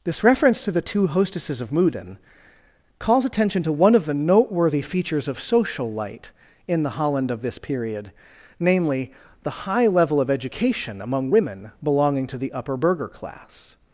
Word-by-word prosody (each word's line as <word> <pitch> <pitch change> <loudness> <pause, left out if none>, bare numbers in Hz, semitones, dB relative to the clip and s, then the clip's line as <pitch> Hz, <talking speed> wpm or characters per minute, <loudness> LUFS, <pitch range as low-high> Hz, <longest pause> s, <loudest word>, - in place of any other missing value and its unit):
This 170 +2 -4
reference 255 +1 +5
to 205 - -2
the 175 -2 0
two 200 +3 0
hostesses 175 -8 -2
of 125 - -9
Muiden 140 - 0 0.8
calls 250 +4 +3
attention 205 -7 0
to 160 -1 -1
one 190 +10 +6
of 210 - +4
the 150 - -3
noteworthy 170 - +3
features 170 -3 -3
of 135 - -6
social 205 - 0
light 110 0 -9 0.4
in 170 -3 0
the 140 - -3
Holland 140 -4 -1
of 115 -1 -6
this 125 -2 -5
period 110 -7 -6 0.5
namely, 160 -8 +1 0.3
the 150 - -3
high 225 +9 0
level 165 -7 +3
of 135 - 0
education 135 - -2
among 130 +5 -3
women 110 - +1
belonging 145 -2 +1
to 130 +1 -9
the 135 +1 -6
upper 130 +1 -5
burgher 170 +6 0
class. 60 0 -15
150 Hz, 170 wpm, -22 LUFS, 130-185 Hz, 0.8 s, one